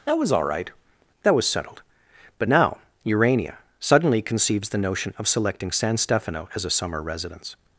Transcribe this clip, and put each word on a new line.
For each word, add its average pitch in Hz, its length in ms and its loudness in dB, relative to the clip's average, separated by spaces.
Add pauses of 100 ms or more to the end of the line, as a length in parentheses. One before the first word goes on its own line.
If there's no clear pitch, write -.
That 302 120 0
was 269 140 0
all 87 120 2
right, 76 260 -4 (540)
that 196 120 6
was 117 120 2
settled. - 360 -6 (560)
But 110 100 0
now 139 300 4 (260)
Urania 110 520 2 (240)
suddenly 131 420 4
conceives 104 480 -2
the 107 80 -4
notion 95 400 -2
of 107 100 -4
selecting 101 440 -2
San 113 260 0
Stefano 82 580 -2
as 90 80 -6
a 87 60 -6
summer 82 320 -4
residence. 82 540 -10 (240)